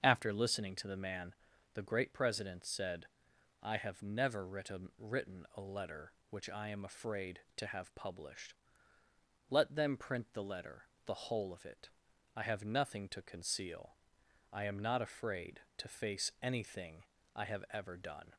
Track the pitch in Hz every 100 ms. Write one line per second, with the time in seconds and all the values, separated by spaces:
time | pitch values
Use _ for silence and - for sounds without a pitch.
0 | 135 120 107 101 117 - 98 92 98 95
1 | 95 92 90 - - - _ - 98 113
2 | - - 123 104 98 90 - - 92 87
3 | - _ - - _ _ 101 107 107 90
4 | 101 107 135 107 92 98 - 95 92 -
5 | 107 127 - 92 80 - 98 101 90 78
6 | 76 _ _ 101 - 101 107 104 98 -
7 | 117 101 92 90 - - 104 98 92 -
8 | 98 85 73 - - - _ - - -
9 | _ _ _ _ _ 139 147 147 147 131
10 | - 123 110 - 98 92 - 65 - _
11 | - 98 - 113 98 87 76 - - -
12 | _ _ _ 110 110 104 104 123 139 107
13 | 95 - - 90 82 - 95 82 - -
14 | _ _ _ - _ 98 104 101 110 123
15 | 113 - 113 92 85 - - - - -
16 | 110 98 - - 127 127 104 - 87 80
17 | - _ _ - 104 104 - 107 92 90
18 | 90 76 82